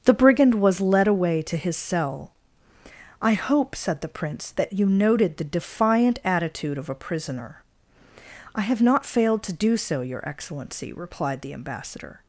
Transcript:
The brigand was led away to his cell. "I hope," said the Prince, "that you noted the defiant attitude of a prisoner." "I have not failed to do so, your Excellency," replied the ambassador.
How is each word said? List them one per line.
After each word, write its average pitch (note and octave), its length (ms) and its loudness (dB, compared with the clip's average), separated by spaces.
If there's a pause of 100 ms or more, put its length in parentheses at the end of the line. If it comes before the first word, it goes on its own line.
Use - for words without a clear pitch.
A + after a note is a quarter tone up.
The B3 80 8
brigand B3+ 420 6
was G3 260 2
led G3 260 4
away F3 360 0
to E3 140 -6
his E3 200 -4
cell. D3 540 -6 (880)
"I A3+ 120 2
hope," C#4 420 0
said - 260 -4
the - 60 -6
Prince, - 480 -8
"that - 180 -2
you G3+ 120 2
noted G3 520 2
the E3 60 -4
defiant A3+ 800 0
attitude E3 540 -2
of C#3 120 -8
a C#3 60 -6
prisoner." C#3+ 680 -8 (920)
"I G#3+ 60 -2
have A3 200 0
not B3 240 4
failed A3+ 380 0
to F3+ 100 -8
do A3 240 2
so, C#3 240 -4
your B2+ 260 -8
Excellency," - 640 -10
replied C#3 500 -6
the C#3 120 -12
ambassador. - 640 -12 (100)